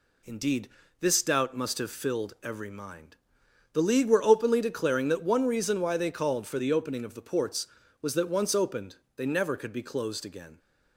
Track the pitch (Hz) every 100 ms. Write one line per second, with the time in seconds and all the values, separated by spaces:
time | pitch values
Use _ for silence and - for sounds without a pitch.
0 | _ _ - 117 143 131 107 - _ _
1 | 175 170 - 143 127 123 123 - 117 -
2 | 139 120 104 - 120 107 104 101 101 85
3 | 78 - _ _ _ _ _ 156 175 247
4 | 233 214 196 220 233 233 226 - 156 131
5 | 139 165 170 240 262 233 190 202 175 170
6 | 170 - 151 123 107 135 127 156 156 127
7 | 117 113 - 175 117 - - - _ _
8 | 151 151 175 180 208 202 185 123 95 -
9 | _ - 131 160 180 127 120 113 - 135
10 | 110 107 104 90 82 78 _ _ _